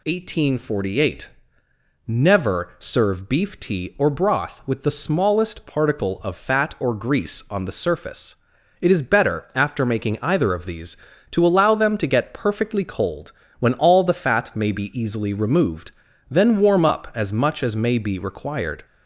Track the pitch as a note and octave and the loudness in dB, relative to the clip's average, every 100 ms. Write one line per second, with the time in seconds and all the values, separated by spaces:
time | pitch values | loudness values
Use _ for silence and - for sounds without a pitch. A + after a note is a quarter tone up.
0 | - F3+ - - D3 B2+ - G2+ G2 G#2+ | -6 -6 -4 0 0 0 -4 -4 -2 0
1 | D3+ - - - _ _ _ _ _ _ | -2 -2 -18 -20 _ _ _ _ _ _
2 | - A#2 D#3 G3+ B2 F2+ F2 - - C3 | -4 2 4 4 2 -2 -6 -10 -2 2
3 | G#2 F2+ G2 C#3 G3 - - F#2+ F2+ - | 2 0 -2 -2 -2 -8 -6 -6 -6 -2
4 | D3 C#3 G3 C#3 E2+ - - C3+ D3+ - | -2 2 0 0 -4 -10 -6 -2 -2 -2
5 | - D#3 G3+ G#3+ A3 - - - D#3 D3 | -2 0 2 2 0 -6 -8 -2 0 0
6 | G2 F#2+ G2+ F#2 - C3+ D3+ - B2+ G#2+ | -4 -4 -8 -8 -2 0 -2 -2 -4 -2
7 | A2+ C#3 E2 - - G2+ F#2+ - F3 E3+ | 0 0 0 -6 -4 -6 -4 -2 -2 -2
8 | - - - - _ _ _ _ F3 F3+ | -4 -10 -12 -14 _ _ _ _ 2 2
9 | A#2+ G3+ C#3+ E2+ - C3 C#3+ - B2 A2+ | 4 2 2 -2 -6 -2 -2 0 0 0
10 | A2+ G#2+ C#3+ F#3 A#2 F2 F#2 E2 E2 - | -2 -4 -2 0 0 0 -6 -8 -8 -12
11 | - - _ - E3+ F3+ G#3 G#3+ G#3+ G#3+ | -14 -20 _ 2 4 4 4 4 2 0
12 | D3 B2+ - - G#3 G#3 G#3+ G#3 F#3 - | 0 0 0 -4 -4 -2 -2 -2 -4 -2
13 | F#2+ D2+ - _ _ _ A#2 B2+ E3 F#3 | -2 -4 -14 _ _ _ 0 4 6 6
14 | F3+ - C3+ A2+ - G#2+ G#2+ G2 G2+ B2 | 4 0 0 0 -2 -2 -2 -2 -6 -4
15 | A2+ G#2+ G#2 G2+ G#2+ E3 A#2 D#2+ - _ | -4 -4 -4 -2 2 2 2 -2 -14 _
16 | _ _ _ C#3 A3+ G#3 G3+ G3 D#3+ - | _ _ _ 2 4 4 4 6 4 0
17 | - A#2 G2+ G#2+ C#3+ D#3 B2 A2 A#2+ B2 | -8 -6 -4 0 0 0 -4 -2 0 0
18 | G#2 F#2 F#2+ - C#3+ D3 E2 D2 - _ | -2 -4 -6 -8 -8 -4 -6 -6 -14 _